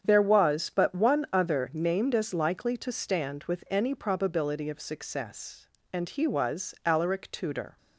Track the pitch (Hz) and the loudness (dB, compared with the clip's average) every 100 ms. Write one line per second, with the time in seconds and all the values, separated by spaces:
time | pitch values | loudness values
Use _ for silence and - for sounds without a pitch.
0 | - 208 202 208 165 151 - - 180 180 | 6 6 8 6 6 2 -2 2 2 4
1 | 226 294 294 190 170 143 123 151 165 175 | 2 2 2 0 2 0 -2 -2 0 0
2 | 254 240 214 175 156 180 240 247 - - | 0 0 0 0 0 0 -4 -4 -6 -8
3 | - 180 139 143 - 175 - 196 247 277 | -2 -2 -2 -6 -6 -6 -2 -2 -2 -4
4 | 214 185 196 160 147 147 151 147 - 151 | -4 -2 0 0 -2 -2 -4 -8 -10 -10
5 | - 143 110 - - - _ _ _ 180 | -8 -8 -8 -12 -16 -18 _ _ _ -6
6 | 175 - 302 151 123 165 - - 170 160 | -6 -2 0 0 0 -2 -8 -4 0 2
7 | 175 190 - - 139 135 104 _ _ | 0 -4 -6 -8 -6 -4 -8 _ _